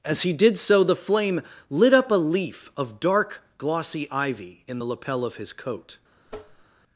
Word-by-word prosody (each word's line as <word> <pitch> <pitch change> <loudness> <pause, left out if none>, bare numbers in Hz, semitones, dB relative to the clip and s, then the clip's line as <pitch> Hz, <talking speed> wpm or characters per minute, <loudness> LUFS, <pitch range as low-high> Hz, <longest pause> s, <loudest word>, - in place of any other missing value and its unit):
As 155 -1 +5
he 180 0 0
did 215 +5 +4
so 200 -1 +7
the 180 -1 +2
flame 190 -1 -1 0.3
lit 230 - +4
up 260 -1 +5
a 210 - +3
leaf 175 0 -3
of 120 -7 -8
dark 195 +5 -1 0.2
glossy 155 0 -2
ivy 120 -11 -6
in 125 -1 -10
the 120 - -8
lapel 125 +1 -6
of 115 - -7
his - - -6
coat. - - -11
160 Hz, 170 wpm, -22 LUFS, 135-195 Hz, 0.3 s, so